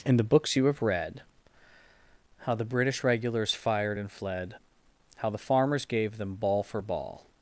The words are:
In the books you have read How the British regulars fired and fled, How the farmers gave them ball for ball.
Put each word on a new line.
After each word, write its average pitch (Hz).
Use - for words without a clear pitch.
In 127
the 117
books -
you 131
have 143
read 87
How 120
the 110
British 127
regulars 117
fired 104
and 101
fled, 92
How 113
the 104
farmers 135
gave 110
them 98
ball 101
for -
ball. 87